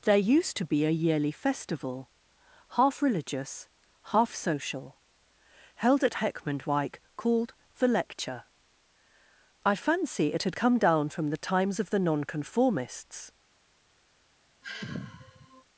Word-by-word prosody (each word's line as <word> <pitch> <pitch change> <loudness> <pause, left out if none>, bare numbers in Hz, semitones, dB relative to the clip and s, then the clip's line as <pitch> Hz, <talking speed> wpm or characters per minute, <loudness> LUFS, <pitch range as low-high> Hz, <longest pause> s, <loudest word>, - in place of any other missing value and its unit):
"There 205 -2 +4
used 320 +8 +4
to 190 - -2
be 150 +1 +2
a 160 0 +2
yearly 150 0 +1
festival, 140 - -4 0.6
half 270 +3 +3
religious, 150 - -2 0.5
half 230 +2 +4
social, 145 -5 -4 0.7
held 260 +4 +4
at 235 - 0
Heckmondwike, 145 -7 -2 0.2
called 235 0 +1 0.2
'The 250 - +3
Lecture.' 225 -3 -2 1.2
I 200 0 +5
fancy 300 - 0
it 165 - -1
had 190 - -2
come 245 +2 +4
down 155 -8 +4
from 150 0 -3
the 155 0 -4
times 190 +1 +1
of 220 - -2
the 205 - +1
Nonconformists. 160 - -1
190 Hz, 110 wpm, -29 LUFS, 150-235 Hz, 1.2 s, I